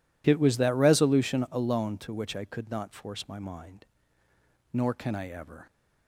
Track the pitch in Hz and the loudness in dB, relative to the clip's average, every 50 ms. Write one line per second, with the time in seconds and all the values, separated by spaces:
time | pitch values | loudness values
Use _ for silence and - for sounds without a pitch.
0 | _ _ _ _ _ 147 147 147 151 139 120 123 123 123 123 131 139 147 156 - | _ _ _ _ _ 4 4 6 4 2 4 4 0 0 2 6 6 6 8 6
1 | 156 139 139 139 123 - - 131 123 - - 127 120 120 120 117 110 104 104 98 | 6 4 4 2 2 2 -2 -4 -4 -4 -4 -4 -2 0 0 -2 -2 -4 -6 -8
2 | - - 110 107 107 - - 98 107 _ - 117 113 107 113 110 101 98 - - | -10 -10 -8 -8 -8 -8 -8 -10 -10 _ -10 -12 -10 -8 -8 -10 -10 -10 -14 -16
3 | - 107 101 - - - 101 104 98 95 87 82 82 90 92 101 - _ _ _ | -14 -12 -12 -12 -12 -12 -12 -12 -10 -12 -12 -14 -16 -18 -20 -20 -20 _ _ _
4 | _ _ _ _ _ _ _ _ _ _ _ _ _ _ - 123 123 123 - - | _ _ _ _ _ _ _ _ _ _ _ _ _ _ -4 -2 -2 -2 -2 -4
5 | - 123 107 98 95 90 87 87 80 - 80 80 - _ _ _ _ _ _ _ | -8 -8 -6 -6 -8 -10 -12 -14 -14 -16 -18 -20 -20 _ _ _ _ _ _ _
6 | _ | _